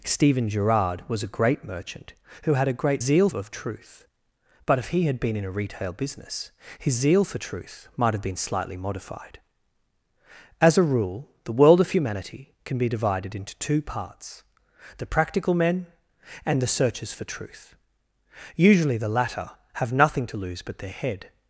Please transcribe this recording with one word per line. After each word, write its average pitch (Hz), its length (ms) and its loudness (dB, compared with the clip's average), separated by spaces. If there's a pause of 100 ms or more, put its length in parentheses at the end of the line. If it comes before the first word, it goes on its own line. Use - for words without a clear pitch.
Stephen 127 460 2
Girard 101 580 0
was 110 160 -4
a - 140 -10
great 120 260 0
merchant - 500 -12 (300)
who 156 100 2
had 135 140 0
a 127 140 -4
great 139 220 0
zeal 156 340 4
of 101 180 -8
truth; - 540 -12 (600)
but 135 120 2
if 120 120 -8
he 175 140 2
had 135 160 0
been 113 160 -2
in 101 80 -4
a 95 80 -6
retail 98 400 -6
business, - 600 -10 (260)
his 135 160 -2
zeal 151 300 4
for - 160 -6
truth - 480 -12 (100)
might 117 160 2
have 104 80 -4
been 92 140 -6
slightly 92 420 -4
modified. - 600 -10 (1200)
As 165 160 8
a 185 60 6
rule, 117 460 0 (160)
the 113 60 -6
world 147 280 10
of 175 120 2
humanity 120 640 -4 (120)
can 131 120 -4
be 120 120 0
divided 101 440 -2
into 98 220 -10
two 151 260 -2
parts: - 640 -12 (540)
the - 80 -8
practical 175 480 0
men 175 320 0 (580)
and 139 180 0
the 123 60 0
searchers - 460 -2
for - 100 -12
truth. - 540 -14 (760)
Usually 165 440 6
the 110 100 -4
latter 107 440 -2 (240)
have 120 180 -4
nothing 139 320 4
to 110 120 -10
lose 90 240 -6
but - 180 -12
their 95 100 -10
head. 107 400 -8 (200)